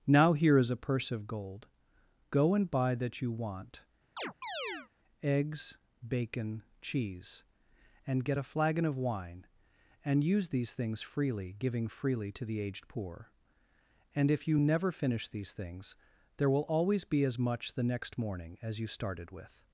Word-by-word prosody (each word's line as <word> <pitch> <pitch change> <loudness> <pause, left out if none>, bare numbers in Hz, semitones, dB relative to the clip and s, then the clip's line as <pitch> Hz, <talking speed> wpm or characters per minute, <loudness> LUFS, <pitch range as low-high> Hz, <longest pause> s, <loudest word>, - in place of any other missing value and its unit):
Now 150 +4 +10
here 150 -2 +7
is 125 -2 +5
a - - +2
purse 135 +1 -1
of 110 -4 -4
gold, 100 -2 -8 0.6
go 150 +7 +6
and 200 -3 +3
buy 125 -4 +3
that 120 -1 -4
you 125 -2 -1
want, 110 -5 -7 1.4
eggs, 145 +1 0 0.3
bacon, 115 -2 -3 0.2
cheese, 100 -10 -4 0.6
and 130 -2 0
get 140 0 +1
a 140 - 0
flagon 155 +4 +1
of 150 -4 0
wine 95 -9 -4 0.6
and 145 0 +3
use 190 +2 +2
these 125 -6 -1
things 110 -3 -3
freely, 105 -10 -3
giving 120 -2 -1
freely 110 -3 -2
to 125 - -7
the 110 -1 -3
aged 100 0 -5
poor, 95 -7 -9 0.9
and 145 0 +4
if 145 0 +1
you 155 -1 +4
never 160 +5 +4
finish 125 -7 -1
these 100 -4 -7
things, 95 0 -9 0.4
there 140 -1 +4
will 140 +2 +3
always 175 +5 +3
be 145 -3 +2
as 130 -3 0
much 120 -1 -1
the 125 - -2
next 120 0 -2
morning 90 -7 -5
as 110 -2 -5
you 110 - -3
started 90 -4 -6
with. 65 -10 -16
125 Hz, 160 wpm, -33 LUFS, 110-145 Hz, 1.4 s, Now